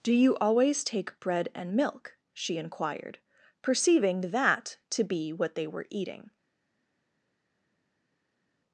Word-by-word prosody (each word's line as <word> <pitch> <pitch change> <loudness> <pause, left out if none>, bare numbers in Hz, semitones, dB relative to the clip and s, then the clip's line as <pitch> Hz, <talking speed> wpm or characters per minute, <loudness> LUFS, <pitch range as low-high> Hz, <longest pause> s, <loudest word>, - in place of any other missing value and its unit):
"Do 235 - +2
you 255 +2 +6
always 255 +7 +4
take 205 -9 -4
bread 175 -2 -1
and 180 +3 -7
milk?" 285 +4 -1 0.2
she - - -4
inquired, - - -7 0.4
perceiving 255 - +4
that 235 +9 +1
to 230 - +1
be 165 -6 -4
what 160 0 -3
they 160 - -4
were 155 - -9
eating. 210 +2 -8
210 Hz, 115 wpm, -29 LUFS, 180-255 Hz, 0.4 s, you